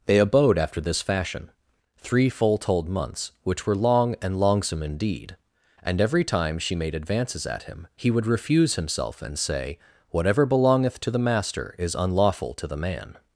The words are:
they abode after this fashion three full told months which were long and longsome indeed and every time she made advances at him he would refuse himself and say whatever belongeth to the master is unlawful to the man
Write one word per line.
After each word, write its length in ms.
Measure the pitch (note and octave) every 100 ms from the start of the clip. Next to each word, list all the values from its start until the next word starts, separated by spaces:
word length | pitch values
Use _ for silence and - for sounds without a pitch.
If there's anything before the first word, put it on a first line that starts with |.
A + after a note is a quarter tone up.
they 120 | - G2+
abode 400 | G2+ C3+ C#3+ F2
after 240 | D#2 -
this 200 | D#2 E2
fashion 500 | - G2 F#2+ - - _ _ _ _ _
three 280 | - B2 C3
full 280 | - A2 G#2
told 320 | - F2+ D#2+
months 420 | F#2+ C#2 - - _
which 220 | F#2+ F2+ -
were 80 |
long 400 | G2+ A#2+ B2 A#2+ A2+
and 180 | F#2+ F#2+
longsome 420 | G2 G2+ - D#2+
indeed 560 | D2+ D2+ G#2+ E2+ - - _ _ _ _
and 180 | - F2+
every 220 | A2 E3+
time 360 | - F#2 D#2+ E2
she 160 | -
made 200 | E2+ D#2+
advances 500 | D#2 D2+ G#2+ C3 -
at 180 | - -
him 240 | - - E2+
he 160 | _ B2
would 140 | A#2
refuse 500 | A2 A#2 - D#3 E3
himself 460 | - D#2 - A#1 -
and 160 | - D2
say 400 | - C#2+ C2+ C#2+ _ _ _
whatever 360 | E2 F2 G#2
belongeth 540 | C#3 C3 C3 C3 C3 -
to 100 | -
the 80 | B2
master 560 | A#2+ A2+ F#2+ - - -
is 180 | F2
unlawful 580 | - F#2 F#2 G2+ - B1
to 120 | - E2
the 100 | D2+
man 400 | F2 F2+ - - _